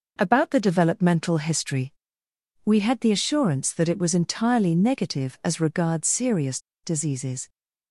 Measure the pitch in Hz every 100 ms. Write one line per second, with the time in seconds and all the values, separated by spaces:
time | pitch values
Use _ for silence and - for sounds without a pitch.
0 | _ - 196 247 330 269 202 175 165 -
1 | 180 170 - 165 156 156 - 135 131 _
2 | _ _ _ _ _ _ - 214 202 254
3 | 226 196 - 302 226 135 - - 165 170
4 | 175 175 170 - 226 247 185 165 214 269
5 | 175 147 131 - 175 160 160 180 165 165
6 | - - 254 196 135 127 _ _ - 160
7 | 156 131 131 127 - _ _ _ _